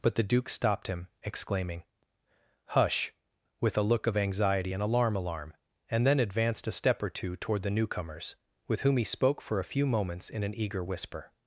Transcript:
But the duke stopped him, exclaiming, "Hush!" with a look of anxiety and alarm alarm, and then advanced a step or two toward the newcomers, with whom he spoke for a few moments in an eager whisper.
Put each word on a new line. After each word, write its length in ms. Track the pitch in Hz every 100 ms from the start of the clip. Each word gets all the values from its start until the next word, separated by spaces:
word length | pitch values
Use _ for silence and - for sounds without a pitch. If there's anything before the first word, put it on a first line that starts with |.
But 140 | 120
the 80 | 107
duke 260 | 101 123 123
stopped 380 | - 110 101 -
him, 200 | 87 90 _
exclaiming, 600 | - - - 98 90 85 - _ _ _ _ _ _ _ -
"Hush!" 460 | 143 98 - - _ _ _ _ _
with 180 | 113 -
a 60 |
look 240 | 104 117 120
of 100 | 104
anxiety 560 | 98 95 101 98 92
and 100 | 95
alarm 360 | 107 120 117 101
alarm, 380 | 90 82 76 - _ _ _
and 160 | 117 123
then 140 | 143
advanced 460 | 110 101 113 113 -
a 60 |
step 300 | - 131 120
or 60 | 101
two 260 | - 92
toward 280 | 90 - 104
the 80 | 98
newcomers, 680 | 104 110 - 82 78 - - _ _ -
with 160 | 110
whom 140 | 139 131
he 80 |
spoke 360 | 113 - 131 143
for 180 | - 104
a 120 | 92
few 140 | 135
moments 440 | 143 117 92 87 -
in 140 | 110
an 120 | 101
eager 280 | 107 104 98
whisper. 480 | 90 92 - 80 - _